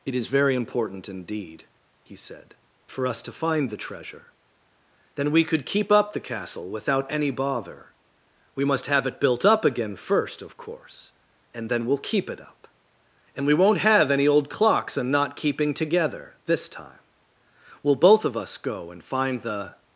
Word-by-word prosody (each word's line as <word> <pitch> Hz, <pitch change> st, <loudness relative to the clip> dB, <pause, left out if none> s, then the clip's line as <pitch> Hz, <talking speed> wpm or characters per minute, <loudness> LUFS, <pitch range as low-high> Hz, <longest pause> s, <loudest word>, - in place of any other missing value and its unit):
"It 135 Hz, -, -5 dB
is 125 Hz, -2 st, -2 dB
very 140 Hz, 0 st, +3 dB
important 110 Hz, -6 st, -4 dB
indeed," 95 Hz, -3 st, -10 dB, 0.3 s
he -, -, -19 dB
said, -, -, -10 dB, 0.3 s
"for 130 Hz, -, -5 dB
us 115 Hz, -2 st, 0 dB
to -, -, -8 dB
find 160 Hz, -5 st, -1 dB
the 105 Hz, -, -8 dB
treasure. -, -, -11 dB, 0.8 s
Then 145 Hz, +1 st, -1 dB
we 165 Hz, +1 st, +6 dB
could 155 Hz, -4 st, -2 dB
'keep 205 Hz, 0 st, -1 dB
up' 210 Hz, 0 st, +5 dB
the -, -, -3 dB
Castle 90 Hz, -, -7 dB
without 135 Hz, +5 st, -2 dB
any 150 Hz, -1 st, 0 dB
bother. 135 Hz, -3 st, -5 dB, 0.6 s
We 140 Hz, -, -1 dB
must 135 Hz, -2 st, +1 dB
have 140 Hz, -2 st, +2 dB
it 130 Hz, -, -5 dB
built 125 Hz, +1 st, +2 dB
up 220 Hz, +1 st, +6 dB
again 115 Hz, -6 st, 0 dB
first, 200 Hz, -, -2 dB
of -, -, -15 dB
course, 485 Hz, +1 st, -15 dB, 0.4 s
and 115 Hz, -1 st, -8 dB
then 120 Hz, -1 st, -1 dB
we'll 140 Hz, +3 st, +1 dB
keep 200 Hz, +6 st, -2 dB
it -, -, -9 dB
up. -, -, -24 dB, 0.7 s
And 140 Hz, -, -4 dB
we 145 Hz, -, +5 dB
won't 190 Hz, +6 st, +5 dB
have 210 Hz, -9 st, +5 dB
any 140 Hz, +1 st, +3 dB
old 145 Hz, -1 st, +4 dB
clocks 220 Hz, +6 st, +2 dB
and 125 Hz, +1 st, -1 dB
not 145 Hz, 0 st, +1 dB
keeping 150 Hz, 0 st, -1 dB
together, 160 Hz, +1 st, -2 dB
this -, -, +1 dB
time. -, -, -12 dB, 0.8 s
We'll 145 Hz, 0 st, +4 dB
both 195 Hz, -, +7 dB
of 120 Hz, -, -1 dB
us 115 Hz, -, -4 dB
go 85 Hz, -, -7 dB
and 85 Hz, -2 st, -17 dB
find 130 Hz, -2 st, -2 dB
the 100 Hz, -4 st, -7 dB
140 Hz, 180 wpm, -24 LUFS, 120-160 Hz, 0.8 s, both